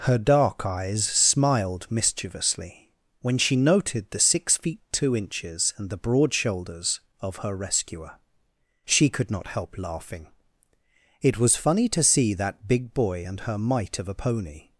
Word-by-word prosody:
Her 125 -2 +3
dark 135 0 +2
eyes 95 +3 -3
smiled 110 - +3
mischievously, 115 -1 -2 0.3
when 125 0 -2
she 130 +2 +3
noted 150 - +1
the - - -9
six 170 0 +5
feet 170 +6 -7
two 135 -4 0
inches 85 -4 -3
and 100 -4 -11
the 105 - -8
broad 130 - +1
shoulders 90 -6 -2 0.2
of 95 +1 -10
her 100 -2 -5
rescuer. 85 -4 -3 0.7
She - - +5
could - - -4
not - - -7
help - - -9
laughing. 85 -2 -11 0.9
It 130 -6 +2
was 120 -1 +5
funny 220 +11 +1
to 170 - 0
see 125 -6 +5
that 100 +2 -6
big 125 0 -1
boy 90 -9 -3
and 95 +2 -11
her 110 -3 -6
mite 115 -2 -3
of 100 0 -9
a - - -6
pony. 85 -5 -6
110 Hz, 160 wpm, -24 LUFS, 95-130 Hz, 0.9 s, six